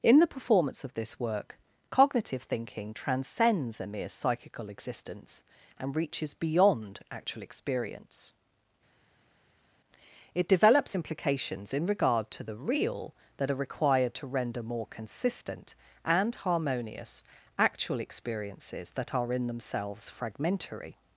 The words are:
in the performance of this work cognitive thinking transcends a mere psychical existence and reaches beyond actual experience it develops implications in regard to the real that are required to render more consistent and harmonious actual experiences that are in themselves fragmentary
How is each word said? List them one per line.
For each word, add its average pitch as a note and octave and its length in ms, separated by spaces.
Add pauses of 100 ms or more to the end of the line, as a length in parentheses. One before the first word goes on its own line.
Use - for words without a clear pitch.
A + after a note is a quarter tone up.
in A#3+ 140
the D#4+ 100
performance F#3 560
of C3+ 120
this - 240
work A2 400 (320)
cognitive C4 500
thinking A2+ 500
transcends C3+ 880
a G2+ 60
mere G2+ 240
psychical - 580
existence - 760 (360)
and C3+ 160
reaches D3+ 380
beyond D#3 680 (120)
actual A#2 320
experience - 880 (2000)
it F3 140
develops A3 480
implications C#3+ 760
in D3 140
regard C3+ 460
to - 120
the G#2+ 120
real C3 580 (220)
that C3+ 140
are C3+ 160
required C3 500
to - 100
render B2 380
more A#2 240
consistent - 880 (280)
and G3 300
harmonious C3 880 (380)
actual D#3 400
experiences G#2 920
that - 220
are B2 180
in B2 140
themselves G#2+ 640
fragmentary A#2 880 (180)